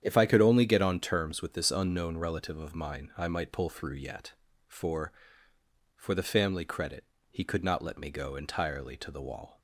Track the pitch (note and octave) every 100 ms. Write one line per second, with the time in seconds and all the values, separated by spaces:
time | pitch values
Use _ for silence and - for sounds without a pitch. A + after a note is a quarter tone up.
0 | A2 - A2 A2 A2 B2 A2+ G#2 F#2+ F2+
1 | - F2 D#2+ D#2+ D#2+ - E2 E2+ F#2+ F2
2 | E2+ E2 E2+ D#2+ - D#2 D#2 E2 D2 C#2
3 | C#2+ - E2+ E2+ E2 - E2+ - D2+ C#2
4 | C2+ - - _ _ _ _ - F2 D#2+
5 | D#2 - - _ _ _ _ _ _ _
6 | - F#2 F2+ G#2+ G2+ F#2 E2 - D2+ -
7 | _ _ _ - - G2 F2+ F2+ - -
8 | D2 D2 C#2 C#2 D2 - D#2+ C#2 C2 C2
9 | - C#2+ C2 - - _